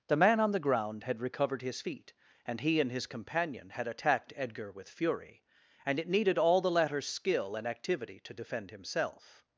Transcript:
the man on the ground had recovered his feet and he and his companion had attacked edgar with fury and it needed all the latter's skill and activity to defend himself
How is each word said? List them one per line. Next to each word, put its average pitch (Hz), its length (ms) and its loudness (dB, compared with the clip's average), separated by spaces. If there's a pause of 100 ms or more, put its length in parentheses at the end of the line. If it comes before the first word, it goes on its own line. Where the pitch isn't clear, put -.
the 147 100 4
man 214 220 8
on 214 120 4
the 196 80 0
ground 110 440 0
had 120 180 -4
recovered 127 400 -2
his 127 200 -6
feet - 340 -10 (340)
and 117 140 -4
he 156 200 2
and 131 100 2
his 123 160 -4
companion 123 640 -6
had 120 160 -6
attacked 123 500 0
edgar 113 340 -8
with 98 180 -14
fury - 540 -4 (420)
and 139 140 0
it 165 100 -4
needed 190 300 4
all 170 220 6
the 180 100 2
latter's 147 360 2
skill 110 500 -2
and 110 100 -6
activity 117 540 -4
to - 140 -16
defend 107 360 -8
himself - 760 -6 (120)